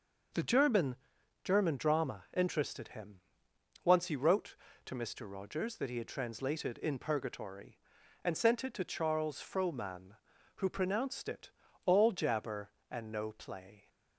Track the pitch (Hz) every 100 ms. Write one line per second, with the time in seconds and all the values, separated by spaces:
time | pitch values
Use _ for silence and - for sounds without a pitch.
0 | _ _ _ - 147 247 294 220 143 127
1 | _ _ _ _ - 196 185 139 151 156
2 | 151 101 - - 185 - - - 117 113
3 | 101 98 _ _ _ _ _ - 175 180
4 | - 139 143 202 - - - - - 127
5 | 117 - 107 98 104 151 226 - 123 120
6 | 117 - 120 113 131 165 135 113 156 135
7 | - 147 123 - 104 98 117 - _ _
8 | - _ 180 170 226 240 262 - 180 -
9 | 160 156 156 139 - 190 185 139 98 90
10 | 92 104 _ _ _ - 190 - 185 208
11 | 262 - - 107 - _ _ _ - 190
12 | 220 190 151 113 113 104 101 _ _ 123
13 | 113 107 110 107 - 113 95 104 _ _
14 | _